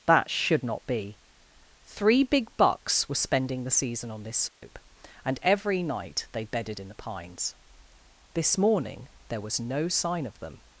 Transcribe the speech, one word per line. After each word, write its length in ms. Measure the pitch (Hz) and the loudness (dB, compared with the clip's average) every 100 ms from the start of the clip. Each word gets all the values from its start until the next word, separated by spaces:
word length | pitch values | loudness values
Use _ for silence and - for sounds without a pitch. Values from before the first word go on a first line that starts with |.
| - | 6
That 220 | 156 - | 4 4
should 340 | - - 151 | -4 0 0
not 220 | 120 110 - | 0 -6 -2
be. 300 | 120 101 - _ _ _ - - - | -4 -4 -12 _ _ _ -20 -20 -20
Three 380 | - - 208 254 | -20 2 4 6
big 240 | 262 285 220 - | 6 2 0 4
bucks 500 | 160 - - - - | 4 4 -2 -2 0
were 80 | |
spending 480 | 139 - 135 131 127 | 0 2 0 0 -4
the 80 | 127 | 0
season 380 | - 127 117 117 | 0 0 -4 -6
on 140 | 110 | -8
this 140 | 107 - | -4 -2
slope 420 | - _ - - - - - - | -2 _ -18 -18 -20 -20 -20 -8
and 160 | 131 135 | -4 0
every 400 | 180 202 208 190 | 2 2 2 -2
night 440 | 170 113 92 - - | -2 -4 -4 -8 -6
they 140 | 117 | -6
bedded 340 | 113 120 110 104 | -4 -4 -4 -8
in 80 | 95 | -10
the 80 | |
pines. 580 | - 120 95 87 90 - - - - - - - _ _ | -10 -10 -8 -10 -8 -8 -8 -20 -20 -20 -20 -20 _ _
This 240 | 170 160 - | 0 2 4
morning 520 | 202 208 101 90 123 - - | 4 4 0 -10 -16 -20 -8
there 120 | 113 | -8
was 180 | 107 - | -4 -4
no 280 | 120 135 165 | -2 -2 0
sign 380 | - 175 175 | 0 0 -2
of 140 | 123 - | -4 -8
them. 220 | 82 117 - - | -14 -14 -20 -20